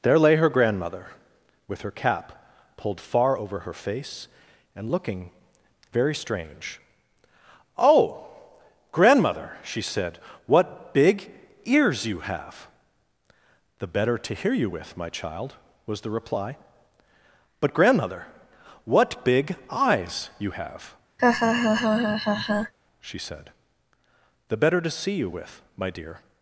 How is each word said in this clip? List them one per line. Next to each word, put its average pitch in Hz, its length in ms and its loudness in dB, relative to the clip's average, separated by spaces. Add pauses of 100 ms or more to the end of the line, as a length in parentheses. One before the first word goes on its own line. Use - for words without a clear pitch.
There 135 140 6
lay 156 180 6
her 160 140 2
grandmother 92 580 0 (600)
with 98 140 -8
her 104 100 -8
cap 101 420 -4 (420)
pulled 98 240 -6
far 123 380 0
over 101 220 -8
her 87 140 -10
face, - 540 -10 (480)
and 107 160 -8
looking 101 420 -6 (600)
very 139 220 2
strange. 85 680 -8 (960)
'Oh! - 520 4 (640)
grandmother,' 180 720 4
she - 200 -8
said, 90 360 -6 (280)
'what - 480 2
big 185 360 4 (360)
ears 151 400 2
you 95 140 -4
have!' 80 480 -10 (1120)
'The 98 80 -6
better 110 300 0
to - 160 -8
hear 202 200 -2
you 135 160 -2
with, 80 280 -10
my 85 140 -8
child,' 90 460 -10 (320)
was 107 140 -6
the 110 100 -8
reply. 113 440 -6 (1040)
'But, 143 140 0
grandmother, 147 540 2 (560)
what 196 420 2
big 135 300 2 (160)
eyes 151 680 -2
you 101 140 -4
have!' - 420 -12 (2000)
she - 180 -12
said. - 320 -12 (1000)
'The 110 100 -2
better 165 240 4
to 165 80 -2
see 196 240 -6
you 123 160 -2
with, - 340 -12 (140)
my 95 140 -4
dear. 82 320 -14 (200)